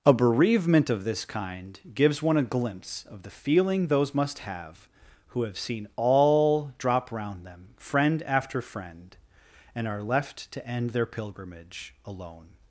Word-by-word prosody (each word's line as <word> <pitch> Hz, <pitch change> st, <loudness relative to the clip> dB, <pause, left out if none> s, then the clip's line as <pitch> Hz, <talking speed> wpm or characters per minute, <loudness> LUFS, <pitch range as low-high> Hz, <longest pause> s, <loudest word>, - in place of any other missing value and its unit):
A 145 Hz, -, +9 dB
bereavement 155 Hz, -, +4 dB
of 110 Hz, -6 st, -1 dB
this 110 Hz, +1 st, -4 dB
kind 95 Hz, -2 st, -9 dB
gives 150 Hz, +1 st, +3 dB
one 160 Hz, -1 st, +3 dB
a -, -, +4 dB
glimpse 120 Hz, -7 st, -5 dB
of 105 Hz, -, -16 dB
the 100 Hz, -, -15 dB
feeling 185 Hz, -, +1 dB
those 145 Hz, -2 st, +1 dB
must 145 Hz, 0 st, -1 dB
have, 90 Hz, 0 st, -12 dB, 0.4 s
who 120 Hz, -, -3 dB
have 105 Hz, -5 st, -7 dB
seen 110 Hz, -4 st, -6 dB
all 145 Hz, +3 st, +4 dB
drop 125 Hz, 0 st, 0 dB
round 105 Hz, -5 st, -9 dB
them 90 Hz, +1 st, -19 dB
friend 150 Hz, +7 st, +1 dB
after 135 Hz, -3 st, -1 dB
friend, 90 Hz, -6 st, -14 dB, 0.6 s
and 115 Hz, -1 st, -4 dB
are 105 Hz, -1 st, -6 dB
left 135 Hz, +7 st, -3 dB
to -, -, -11 dB
end 120 Hz, 0 st, -3 dB
their 120 Hz, 0 st, -1 dB
pilgrimage 90 Hz, -, -12 dB
alone." 85 Hz, -4 st, -15 dB
120 Hz, 155 wpm, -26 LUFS, 95-145 Hz, 0.6 s, A